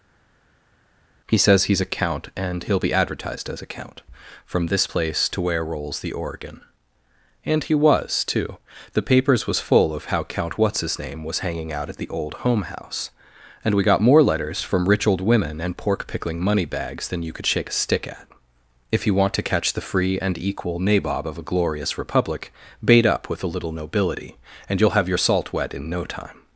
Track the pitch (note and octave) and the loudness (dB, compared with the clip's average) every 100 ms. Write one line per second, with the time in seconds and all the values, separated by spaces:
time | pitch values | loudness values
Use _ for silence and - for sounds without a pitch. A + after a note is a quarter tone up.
0 | _ _ _ _ _ _ _ _ _ _ | _ _ _ _ _ _ _ _ _ _
1 | _ _ - G#2+ - G2 - F#2 F#2 - | _ _ 0 2 6 4 4 0 0 -2
2 | F2 D2+ - - F#2 F2+ - F#2+ - F#2 | -2 -2 -6 -6 -4 -4 -2 0 2 0
3 | E2+ D#2 - - - - - - - - | 0 -4 -8 -8 -8 -10 -10 -12 -14 -16
4 | - - - - _ F2+ E2+ F#2+ - F2+ | -20 -20 -20 -20 _ -2 2 0 0 0
5 | D#2+ D2+ - - F2 E2 D#2+ D#2 D2 - | 0 -2 -4 -2 0 0 -2 -4 -6 -6
6 | F2+ E2 E2 - - - - _ _ _ | -6 -4 -6 -8 -12 -14 -20 _ _ _
7 | _ _ _ _ - D#3 - D3+ D3 G2+ | _ _ _ _ -2 -2 0 4 6 4
8 | - - - A2+ - - _ - - - | 0 -4 -2 -2 -4 -8 _ -20 -4 -4
9 | - B2+ B2+ B2 - - - A#2+ E2 D2+ | 4 4 4 2 0 -4 4 4 4 0
10 | - E2+ D#2 - E2 - G#2+ - D#2+ - | -2 -2 -2 -4 -4 0 0 0 -4 -6
11 | C#2 C#2+ D#2 - F#2 E2 D#2+ D2+ D2 D2+ | -8 -8 -6 -4 -4 -4 -4 -6 -6 -8
12 | - E2 D2+ - B2 A#2 F#2 - - - | -6 -4 -6 -2 0 0 0 -10 -10 -10
13 | - _ - - - - G#2+ G2+ G2 G2 | -10 _ -20 -20 -20 -4 0 2 4 4
14 | A2+ D3+ A#2 D#2 D2+ - - F#2 F2+ G2+ | 6 6 6 2 -2 -6 0 2 4 4
15 | - F#2 F#2+ A#2 D#2 D#2 F2 F2+ G#2 G2 | 2 2 2 2 2 -4 -4 -2 -2 -2
16 | - - E2+ E2 F#2 G#2 - C#2 B1+ C#2+ | -4 -6 -4 -2 0 2 0 -4 -6 -8
17 | - F2 E2 - - F2+ - - - - | -6 -6 -6 -4 -2 -2 -2 -6 0 -2
18 | - - - - _ _ _ _ _ A2 | -2 -14 -18 -20 _ _ _ _ _ 0
19 | G#2+ G2 G2 - - F2+ - - - F#2+ | 2 4 2 0 0 0 0 -4 -2 0
20 | F#2 F#2+ F#2+ F2 F#2+ F#2+ F2+ E2+ F#2+ G#2 | 2 0 -2 -2 -2 -2 -4 0 4 4
21 | D2 C#2 D#2 D#2 D2+ F2+ E2+ D2+ C2+ - | 2 -2 -4 -8 -2 0 0 -2 -4 -6
22 | C2 C3 A#2 D#2 - - - - A2 A#2+ | 0 0 0 -6 -8 -18 -20 -4 6 8
23 | A2+ D2+ - E2+ F2+ F2+ E2 D#2+ D#2 G#2 | 6 0 -4 -4 -2 -4 -4 -6 -4 0
24 | F#2 D2+ - - - - - G2 G#2 G#2+ | 0 -2 -10 -18 -20 -20 -4 2 4 4
25 | F2+ F2+ - G2 - D#2+ C#2+ - D2+ F2 | 2 0 2 0 0 -4 -4 -4 -4 -6
26 | - - - - _ | -6 -10 -12 -18 _